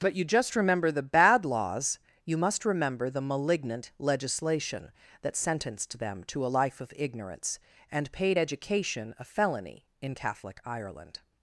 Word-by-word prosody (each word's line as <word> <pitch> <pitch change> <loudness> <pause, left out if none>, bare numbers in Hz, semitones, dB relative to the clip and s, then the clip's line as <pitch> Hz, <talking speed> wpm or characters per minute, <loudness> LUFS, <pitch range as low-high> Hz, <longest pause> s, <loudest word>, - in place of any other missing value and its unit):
But 195 0 +2
you 180 -1 0
just 240 +9 +3
remember 180 -6 +4
the 145 -2 -2
bad 165 - +8
laws, 120 0 -1 0.3
you 165 - -1
must 185 +7 +1
remember 135 - 0
the 140 0 -3
malignant 135 -3 -1
legislation, 145 +3 -1 0.3
that - - -4
sentenced 125 -7 -2
them 100 -5 -6
to 140 +8 -5
a 125 - 0
life 130 0 +1
of 130 - -11
ignorance, 115 - -5 0.3
and 145 -2 -3
paid 190 -1 +2
education 155 - -1
a 125 - -12
felony 205 +4 -2
in 135 -1 -6
Catholic 95 -5 -7
Ireland. 115 -6 -9
140 Hz, 150 wpm, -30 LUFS, 125-170 Hz, 0.3 s, bad